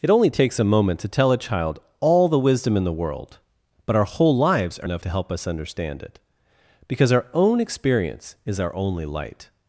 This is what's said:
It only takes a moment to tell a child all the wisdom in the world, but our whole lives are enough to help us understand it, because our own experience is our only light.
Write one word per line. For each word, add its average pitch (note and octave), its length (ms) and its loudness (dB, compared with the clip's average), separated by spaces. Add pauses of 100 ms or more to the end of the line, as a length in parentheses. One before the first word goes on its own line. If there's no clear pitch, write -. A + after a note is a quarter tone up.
It D3+ 80 0
only G#3 220 4
takes C3 260 0
a A#2 60 0
moment G2+ 380 2
to G#2+ 60 -8
tell C3 240 2
a B2+ 60 2
child E2 420 -4 (200)
all F3 280 4
the D#3 120 2
wisdom B2+ 360 2
in F#2+ 100 2
the F2 60 0
world, D#2+ 460 -6 (480)
but G#2+ 100 -2
our G#2+ 80 4
whole D#3 320 2
lives B2 440 0
are - 100 -6
enough F2 220 -6
to E2+ 80 -6
help F#2 200 -4
us F2 160 -6
understand D#2+ 560 -6
it, - 160 -18 (680)
because B2+ 240 2
our B2 220 0
own A3 260 2
experience A#2 760 -4 (100)
is G2 120 -4
our F2+ 160 -4
only F#2 300 -4
light. D2 460 -10 (180)